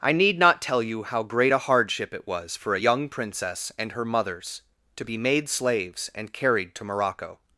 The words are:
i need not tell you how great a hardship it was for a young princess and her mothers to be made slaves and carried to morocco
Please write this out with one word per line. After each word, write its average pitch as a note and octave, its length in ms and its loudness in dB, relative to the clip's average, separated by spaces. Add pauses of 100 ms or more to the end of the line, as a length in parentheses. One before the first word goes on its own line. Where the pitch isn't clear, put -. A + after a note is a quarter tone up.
i C#3+ 100 2
need F3+ 260 4
not F3 220 6
tell B2+ 200 0
you A2+ 220 -4
how A#2 180 -2
great A#2 320 4
a C3+ 60 4
hardship A#2 560 2
it - 120 -10
was F2 300 -6
for G#2 180 -2
a F#2+ 60 2
young A#2+ 340 2
princess G2 680 -6
and A2 140 -6
her A#2+ 120 -6
mothers G#2 580 -4 (340)
to - 80 -10
be A2+ 140 -8
made C#3+ 300 0
slaves A2+ 680 -2
and G#2+ 200 -12
carried G#2+ 420 0
to - 80 -12
morocco G2+ 540 -4 (200)